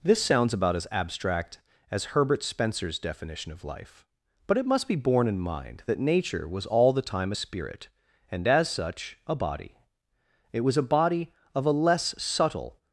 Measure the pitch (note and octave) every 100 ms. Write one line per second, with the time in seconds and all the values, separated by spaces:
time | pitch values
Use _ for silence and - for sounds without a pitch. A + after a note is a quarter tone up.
0 | E3 A3 - C3+ A#2+ G#2+ F2+ F2 - G#2
1 | E2+ - G2 F2 E2+ - _ _ _ G#2
2 | - D3 C#3 C#3+ - - A2+ - E2+ D#2+
3 | E2 D#2 D#2+ D2+ - D#2 D2 C2+ - -
4 | _ _ _ _ - G3+ B3 C4 - F3
5 | B2+ B2+ A#2 G2 F2 D#2 A#1+ A#1+ - G2+
6 | C#3 F3 - - E2+ F#2+ F#2+ A#2 B2 C3
7 | - F#2 F#2+ G2+ - F#2+ B1 G1+ - _
8 | _ _ _ F2+ F2+ C#3+ D#3+ - E2 -
9 | - - - D3+ F2+ C#2 G1+ _ _ _
10 | _ _ _ _ _ A2+ C3 C3+ B2+ D3
11 | E3 E3+ D#3+ _ _ C3+ C#3+ D3 E3 E3+
12 | - - - - D#3+ F#2+ A#1+ - _